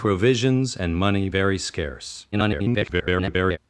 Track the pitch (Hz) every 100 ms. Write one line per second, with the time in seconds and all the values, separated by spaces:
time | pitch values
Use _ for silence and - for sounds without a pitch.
0 | 107 95 117 123 131 131 131 - 90 85
1 | 98 98 95 95 98 95 - - 76 64
2 | - - - 104 107 76 104 113 - 90
3 | - 90 95 92 95 85